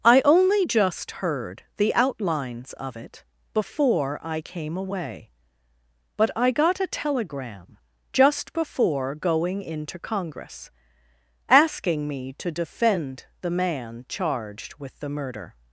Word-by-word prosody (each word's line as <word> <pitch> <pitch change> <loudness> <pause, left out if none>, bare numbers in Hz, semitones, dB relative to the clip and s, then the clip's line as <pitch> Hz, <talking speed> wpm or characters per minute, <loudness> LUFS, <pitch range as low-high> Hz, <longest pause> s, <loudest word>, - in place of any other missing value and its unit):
I 240 +3 +9
only 370 +6 +6
just 210 - +1
heard 130 - -4
the 210 +1 +3
outlines 155 - 0
of 135 -3 -8
it 115 - -14 0.3
before 215 - +1
I 160 -1 -3
came 165 0 -7
away, 190 - -6 0.9
but 220 +1 +4
I 250 +2 +4
got 335 +8 +3
a 380 - 0
telegram 140 - -4 0.3
just 285 +2 +4
before 150 - 0
going 175 +4 0
into 160 -1 -7
congress, 180 - -6 0.8
asking 200 - +5
me 135 -2 -6
to 175 +2 -5
defend 170 - -1
the 175 - -3
man 135 -10 -3
charged 120 - -4
with 140 -3 -13
the 145 - -5
murder." 130 - -7
170 Hz, 120 wpm, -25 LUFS, 140-230 Hz, 0.9 s, I